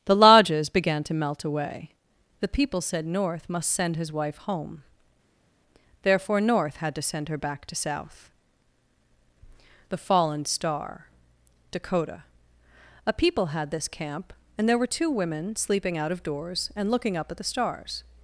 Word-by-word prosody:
The 195 - +6
lodges 200 -9 +10
began 165 -5 +1
to 165 - -6
melt 150 -2 -3
away. 150 0 -5 0.5
The 200 - -1
people 245 -5 -1
said 165 -1 -3
North 170 -2 -3
must 175 -3 0
send 175 -4 0
his 165 -1 -5
wife 150 -1 -4
home. 165 -2 -7 1.2
Therefore 195 +2 +3
North 205 - +2
had 155 -2 -4
to 155 - -6
send 150 +1 -3
her 155 - -4
back 145 -1 -7
to 170 - -12
South. 150 -3 -5 1.6
THE 185 - -4
FALLEN 160 -7 +2
STAR 155 -2 -3 0.6
Dakota - - -4 0.8
A 220 - +2
people 280 - +1
had 155 -1 -5
this 160 -3 -3
camp. 150 +3 -9 0.2
And 215 +2 +1
there 235 0 +5
were 250 0 -1
two 330 -1 0
women 185 - -3
sleeping 195 -5 0
out 155 +2 -2
of 180 -1 -6
doors 165 +3 -4
and 205 +2 -2
looking 235 -6 0
up 155 -1 -5
at - - -10
the - - -11
stars. 65 -2 -3
170 Hz, 160 wpm, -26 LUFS, 150-200 Hz, 1.6 s, lodges